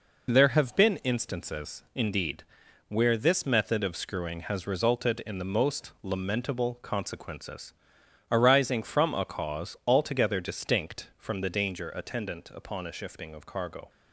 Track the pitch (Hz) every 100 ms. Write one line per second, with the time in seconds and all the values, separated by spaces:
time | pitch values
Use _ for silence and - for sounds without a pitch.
0 | _ _ - 120 139 131 131 - 220 165
1 | 127 123 - 90 - 76 73 - _ 135
2 | 110 95 80 - - - - _ _ 107
3 | 120 113 135 180 139 117 - 110 101 -
4 | - 95 85 85 - 101 101 92 117 120
5 | 123 107 - 95 92 104 139 - - _
6 | 95 95 95 110 120 123 123 120 - 104
7 | 95 90 - 76 - 71 - _ _ _
8 | _ _ _ 117 123 135 131 120 - 147
9 | 160 98 95 - 78 76 90 - - 131
10 | 147 135 107 98 87 - - 113 78 -
11 | - _ - 98 92 101 101 90 82 90
12 | - 120 101 85 - - - 98 87 -
13 | 98 - 90 78 - 98 87 73 - _
14 | _